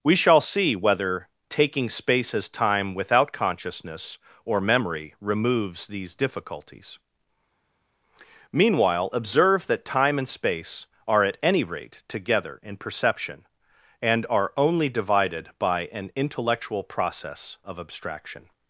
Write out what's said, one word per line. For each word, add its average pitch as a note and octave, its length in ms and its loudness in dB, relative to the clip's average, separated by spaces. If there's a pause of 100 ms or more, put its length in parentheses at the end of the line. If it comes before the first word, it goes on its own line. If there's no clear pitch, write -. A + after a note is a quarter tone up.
We D#3+ 120 6
shall E3+ 260 8
see F3 340 0
whether F#2 520 0 (200)
taking D3 400 0
Space B2 460 0
as G#2 160 -4
Time G2+ 460 0
without A#2+ 360 2
consciousness F2 840 -6 (280)
or G#2+ 140 0
memory F#2+ 640 0
removes G#2 640 -2
these G2 300 -12
difficulties. - 800 -8 (1500)
Meanwhile, A2 640 4
observe D#3 540 2
that A2+ 180 -2
Time C#3+ 320 2
and C3 100 -2
Space - 600 -4 (180)
are G#2+ 180 4
at G2 200 0
any E3+ 200 2
rate E2 440 -12
together F#2+ 560 -2
in G#2 120 -12
perception - 720 -4 (560)
and A2+ 280 2
are G2+ 280 2
only D#3 320 2
divided G2 600 0 (100)
by F2 320 0
an G2+ 240 -8
intellectual A#2 680 -2
process - 800 -6
of F#2+ 140 -10
abstraction. - 680 -12 (220)